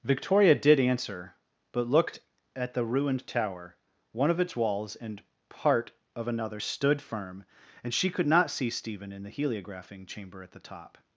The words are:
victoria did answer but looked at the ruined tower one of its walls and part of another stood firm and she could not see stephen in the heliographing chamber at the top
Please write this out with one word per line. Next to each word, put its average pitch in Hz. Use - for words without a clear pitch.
victoria 170
did 143
answer 120
but 120
looked 160
at 127
the 123
ruined 131
tower 92
one 135
of 170
its 180
walls 107
and 107
part 127
of 117
another 110
stood 139
firm 98
and 120
she -
could 180
not 160
see 123
stephen 101
in 98
the 101
heliographing 98
chamber 95
at 92
the 95
top -